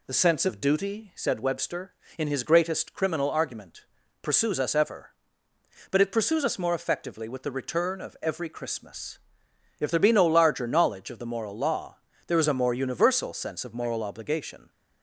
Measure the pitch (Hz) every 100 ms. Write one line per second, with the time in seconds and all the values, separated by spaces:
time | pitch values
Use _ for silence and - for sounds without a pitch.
0 | - 127 175 156 - 101 139 151 196 208
1 | 214 - - 117 127 123 - 175 190 _
2 | - - 151 143 120 165 165 156 - -
3 | 190 160 139 151 156 117 92 - _ _
4 | _ _ - 143 226 139 127 151 151 82
5 | - _ _ _ _ _ _ - - 190
6 | 196 226 - 320 277 - 175 165 - 151
7 | 127 110 113 127 147 127 - 165 180 190
8 | 117 - 165 151 170 - 123 - - -
9 | - - _ _ _ _ _ _ 147 165
10 | 202 226 170 160 165 - 120 151 160 95
11 | - 113 117 117 107 107 143 123 76 -
12 | _ _ _ 170 151 131 123 123 127 123
13 | 233 - 98 - 104 90 123 117 120 113
14 | 104 98 107 156 - - - _ _ _